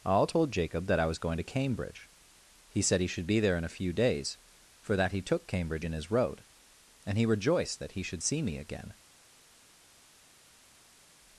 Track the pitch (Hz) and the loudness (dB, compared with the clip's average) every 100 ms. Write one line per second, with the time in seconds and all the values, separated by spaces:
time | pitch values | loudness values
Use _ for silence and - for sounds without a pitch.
0 | 92 98 147 165 156 98 80 82 95 85 | 4 4 4 2 2 2 0 -2 2 2
1 | 82 82 82 82 85 131 135 95 50 - | 2 0 -2 -2 -2 -2 -2 -2 -6 -10
2 | - - - - - - - 104 95 95 | -20 -20 -20 -20 -20 -20 -6 0 2 2
3 | 90 - 87 110 104 87 82 - 95 87 | 2 -2 2 2 4 2 -2 -4 -4 2
4 | 120 73 67 - - - - - - 98 | 2 2 -4 -10 -20 -20 -20 -16 -2 0
5 | 92 98 - 170 - 95 82 78 82 80 | 2 0 -2 -4 -2 -4 -2 -4 -4 -6
6 | 78 113 95 - - - - - - - | -2 0 0 -4 -18 -20 -20 -20 -20 -14
7 | - 101 113 107 107 170 85 - 76 - | -4 0 2 2 2 0 0 -6 -8 -8
8 | 87 87 - 147 127 69 76 - - - | -8 -4 -4 -2 -2 -6 -8 -12 -12 -18
9 | - - - - - - - - - - | -20 -20 -20 -20 -20 -20 -20 -20 -20 -20
10 | - - - - - - - - - - | -20 -20 -20 -20 -20 -20 -20 -20 -20 -20
11 | - - - | -20 -20 -20